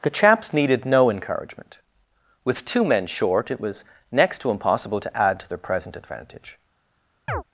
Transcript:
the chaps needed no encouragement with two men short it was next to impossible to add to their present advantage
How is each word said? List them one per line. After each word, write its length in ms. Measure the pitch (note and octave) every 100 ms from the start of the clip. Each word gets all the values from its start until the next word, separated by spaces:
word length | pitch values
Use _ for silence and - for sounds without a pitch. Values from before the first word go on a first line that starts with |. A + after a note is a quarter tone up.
the 60 | D3
chaps 420 | - G#3 A3 -
needed 320 | D3+ C#3+ B2+
no 280 | C3 C3+ B2+
encouragement 640 | G2+ - - - - - - _ _ _ _ _ _
with 220 | F#3+ -
two 180 | - A#3+
men 220 | G3 G#2+
short 460 | F2+ - G2+ F#2+ -
it 100 | B2+
was 220 | G#2+ G2 - _ _
next 280 | B2 E3+ -
to 120 | B2+
impossible 480 | G2+ G2 G#2+ G#2+ G2+
to 160 | -
add 240 | A#2 G2+ F#2+
to 80 | -
their 100 | F2
present 360 | - F#2 F2
advantage 640 | - - A1+ - - - - _ _ _ _ _ _ - - -